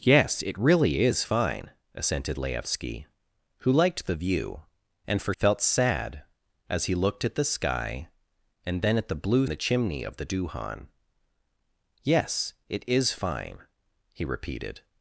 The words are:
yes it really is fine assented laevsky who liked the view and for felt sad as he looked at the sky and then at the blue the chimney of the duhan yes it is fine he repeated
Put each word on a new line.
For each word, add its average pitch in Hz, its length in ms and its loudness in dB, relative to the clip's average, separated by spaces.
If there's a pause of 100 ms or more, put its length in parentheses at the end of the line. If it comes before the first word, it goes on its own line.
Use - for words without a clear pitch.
yes 131 400 4
it - 160 -4
really 110 460 4
is 120 200 2
fine 107 460 0 (240)
assented - 440 -4
laevsky 62 680 -6 (540)
who 131 120 2
liked 170 340 2
the 87 100 0
view 76 460 -2 (440)
and 101 160 0
for 98 140 -2
felt 101 260 4
sad 117 640 0 (460)
as 87 160 -2
he 92 100 2
looked 95 300 0
at 117 100 -2
the 147 100 0
sky 62 640 -4 (580)
and 87 160 0
then 107 160 2
at 110 120 -2
the 90 60 0
blue 120 340 2
the 78 80 -2
chimney 98 480 0
of 52 100 -8
the - 100 -6
duhan 67 600 -4 (1160)
yes - 500 0 (160)
it 101 180 -6
is 127 240 2
fine 53 480 -4 (540)
he - 100 -6
repeated 62 600 -6 (180)